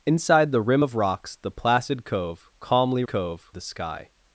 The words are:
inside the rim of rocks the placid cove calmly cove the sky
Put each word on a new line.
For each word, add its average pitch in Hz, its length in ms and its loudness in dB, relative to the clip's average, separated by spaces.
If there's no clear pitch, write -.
inside 156 440 4
the 123 100 2
rim 131 220 4
of 131 140 0
rocks 95 460 -2
the 98 100 -6
placid 120 540 0
cove 85 440 -6
calmly 127 460 2
cove 87 460 -6
the 87 80 -14
sky - 480 -10